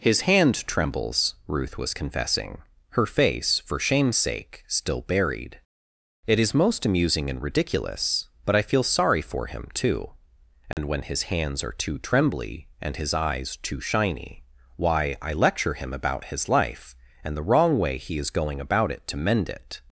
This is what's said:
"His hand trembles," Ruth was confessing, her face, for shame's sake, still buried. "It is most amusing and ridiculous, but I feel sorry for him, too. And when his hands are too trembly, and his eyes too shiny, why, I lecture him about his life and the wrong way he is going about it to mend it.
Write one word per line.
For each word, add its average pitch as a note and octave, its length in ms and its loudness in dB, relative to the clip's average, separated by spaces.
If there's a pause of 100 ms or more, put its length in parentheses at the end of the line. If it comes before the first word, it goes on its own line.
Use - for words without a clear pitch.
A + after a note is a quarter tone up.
"His - 200 4
hand F3+ 440 4
trembles," C#2 680 0 (100)
Ruth C2+ 320 -2
was B1+ 160 -4
confessing, - 680 -4 (300)
her A2+ 120 4
face, D#2 540 2
for C#2+ 200 -4
shame's C3+ 380 2
sake, - 480 -4
still - 360 -2
buried. C#2+ 580 -2 (640)
"It A2 140 4
is A2+ 160 2
most F#3+ 300 2
amusing E2+ 440 2
and B1+ 140 -4
ridiculous, C#2 880 -2 (160)
but G2+ 100 2
I G#2+ 80 4
feel C3 220 2
sorry C#3+ 360 2
for A#1+ 260 -6
him, - 260 -8
too. E2+ 400 -2 (560)
And D2+ 160 -4
when C#2+ 180 -2
his - 200 -4
hands D2+ 420 -2
are A1+ 80 -6
too - 260 -4
trembly, F2 680 0 (120)
and D2+ 140 -4
his D#2 180 -4
eyes D2+ 440 -2
too - 240 -6
shiny, - 640 -2 (320)
why, D#2 440 2
I D#2 120 -6
lecture F2 400 2
him C2 200 -6
about C2+ 380 -4
his - 160 -6
life A2+ 480 -2 (300)
and D2+ 120 -2
the D2 60 -4
wrong C#3 340 4
way D2 200 2
he D2+ 220 -4
is C#2 120 -4
going D2+ 300 -2
about G2 320 0
it - 160 -8
to - 80 -6
mend F#2+ 320 2
it. - 320 -12 (180)